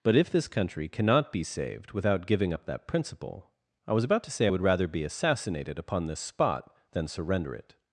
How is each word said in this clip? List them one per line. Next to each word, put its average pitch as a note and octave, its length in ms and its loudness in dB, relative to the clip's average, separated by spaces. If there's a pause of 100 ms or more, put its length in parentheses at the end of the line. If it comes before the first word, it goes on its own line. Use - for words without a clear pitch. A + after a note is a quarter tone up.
But A2 120 6
if D#3+ 160 4
this E3 160 0
country F2+ 400 -2
cannot A2+ 440 2
be F2 120 -2
saved B1 480 -8
without G2 340 2
giving G2 280 2
up D#2+ 140 -6
that - 220 -6
principle, - 640 -6 (360)
I G#2+ 60 0
was A2+ 100 4
about G3+ 220 2
to D3 60 -14
say A#2+ 160 2
I G#2 40 4
would F#2 120 2
rather F#2 260 4
be D#2+ 180 -4
assassinated D#2 760 -2
upon F2 260 -2
this D#2 160 -4
spot - 560 -2 (160)
than D#2+ 160 -2
surrender E2 460 -2
it." - 220 -16 (160)